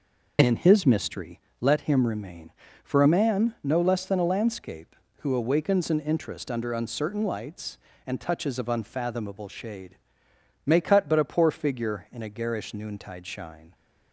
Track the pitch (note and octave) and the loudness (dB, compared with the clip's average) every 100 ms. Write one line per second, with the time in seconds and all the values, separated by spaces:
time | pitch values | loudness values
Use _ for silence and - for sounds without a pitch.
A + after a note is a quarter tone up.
0 | _ _ _ - B2 A#2 F3 G#3 C#3+ G#2+ | _ _ _ 4 4 6 6 8 6 4
1 | - - E2+ F2 _ _ B2+ D3 - C3+ | 0 -8 -12 -14 _ _ 2 2 2 2
2 | A#2+ G#2+ G2 F2 E2 _ - - _ C#3+ | 2 -2 -8 -12 -18 _ -20 -20 _ 4
3 | C#3+ F3+ A3+ G3 A3+ - C#3 E3 F3 F#3 | 6 4 2 2 0 -2 -2 2 2 0
4 | - F#3 F3 F#3+ A3+ - - E2 E2 _ | 0 0 0 0 -2 -4 -12 -12 -14 _
5 | _ _ C#3+ B2+ A#2 D3+ D#3 F#3+ - D#3 | _ _ -4 -2 0 -2 2 0 0 -2
6 | D3+ D#3 - E2+ - A#2+ A#2+ A#2 A2+ - | 0 -4 -4 -10 -6 -4 -4 -4 -6 -4
7 | D#3 G3+ G#3+ G#2 B2 - - - _ _ | -4 -2 -4 -4 -8 -12 -14 -14 _ _
8 | - B2+ - F3 C#3+ B2 A#2 A#2 A2 B2+ | -8 -6 -4 -2 -4 -4 -2 -4 -4 -6
9 | B2 A#2 G#2 G2 G2+ - A2+ G2+ F#2 _ | -4 -4 -8 -8 -12 -10 -12 -12 -14 _
10 | _ _ _ _ _ _ - E3+ - G3+ | _ _ _ _ _ _ 2 2 6 4
11 | D3 D#3 D3 - D#3+ - D3+ B2 A2+ G#2 | 4 0 2 2 2 2 -4 -2 -4 -6
12 | - A#2+ G#2+ G#2 A#2 A2+ - G#2 G#2+ G#2 | -8 -10 -10 -6 -4 -4 -6 -8 -8 -8
13 | - F2+ F2 - E2 D#2+ E2 _ _ _ | -10 -12 -12 -12 -12 -14 -20 _ _ _
14 | _ | _